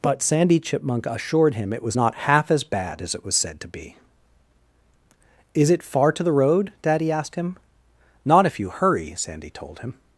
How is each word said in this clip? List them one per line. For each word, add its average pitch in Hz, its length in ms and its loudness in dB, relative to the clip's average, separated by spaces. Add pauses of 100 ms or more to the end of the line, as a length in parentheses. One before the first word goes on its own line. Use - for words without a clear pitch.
But 139 200 0
Sandy 170 380 2
Chipmunk 127 460 -4
assured 151 500 0
him 101 160 -4
it 113 120 -6
was 110 120 -4
not 120 200 2
half 151 360 2
as 151 120 2
bad 90 380 -6
as 87 120 -8
it - 120 -12
was 95 100 -4
said 78 260 -4
to - 60 -14
be. 82 300 -16 (1600)
"Is 151 160 4
it 170 140 2
far 139 280 2
to 151 120 -6
the 170 80 2
road?" 151 500 2
Daddy 160 300 0
asked 156 240 -6
him. 175 220 -6 (680)
"Not 175 200 6
if - 140 -2
you 98 100 -6
hurry," 90 460 0
Sandy 78 340 -10
told - 300 -16
him. 110 200 -12 (200)